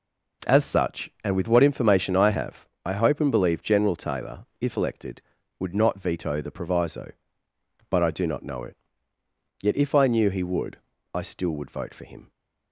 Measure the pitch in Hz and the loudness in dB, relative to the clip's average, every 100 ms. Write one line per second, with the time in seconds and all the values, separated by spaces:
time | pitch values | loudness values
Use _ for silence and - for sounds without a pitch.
0 | _ _ _ _ - 139 - 82 65 - | _ _ _ _ 2 2 4 0 0 -4
1 | - _ 107 95 98 117 143 143 113 95 | -14 _ -2 -2 4 6 4 4 4 4
2 | - 92 104 101 55 - _ _ - 98 | 2 2 4 2 -6 -12 _ _ -8 0
3 | 117 143 147 117 90 82 - 104 104 87 | 0 2 2 2 2 0 0 2 2 -2
4 | - 67 55 62 - _ 123 - 80 - | -6 -6 -8 -12 -16 _ -4 -2 -4 -4
5 | 65 58 _ _ _ _ 92 98 110 - | -12 -12 _ _ _ _ -4 2 0 0
6 | 90 85 80 73 71 - 85 87 82 58 | -4 -2 -2 -4 -6 -8 -2 0 0 -6
7 | 50 - _ _ _ _ _ _ _ 90 | -14 -18 _ _ _ _ _ _ _ 0
8 | 85 78 85 73 69 65 58 _ _ _ | 2 0 -4 -4 -6 -8 -10 _ _ _
9 | _ _ _ _ _ _ 104 127 143 143 | _ _ _ _ _ _ -2 0 2 2
10 | 135 117 104 95 90 90 53 - _ _ | 4 2 2 0 -2 -4 -4 -10 _ _
11 | _ 90 87 - 90 76 67 67 60 - | _ -6 -6 -4 -4 -4 -8 -8 -10 -12
12 | - 60 - _ _ _ _ | -16 -18 -20 _ _ _ _